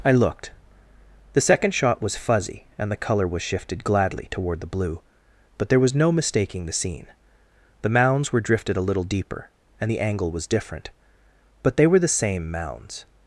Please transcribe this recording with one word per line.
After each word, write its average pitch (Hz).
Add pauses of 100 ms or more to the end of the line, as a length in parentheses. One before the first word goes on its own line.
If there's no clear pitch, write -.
I 139
looked. 117 (800)
The 139
second 190
shot -
was 104
fuzzy, - (120)
and 104
the 104
color 101
was 87
shifted -
gladly 98
toward 87
the 90
blue, 87 (560)
but 104
there 131
was 131
no 156
mistaking 107
the 80
scene. - (760)
The 110
mounds 131
were 120
drifted 104
a 92
little 95
deeper, 98 (300)
and 113
the 117
angle 101
was 85
different, - (760)
but 135
they 156
were 180
the 175
same 92
mounds. 73 (220)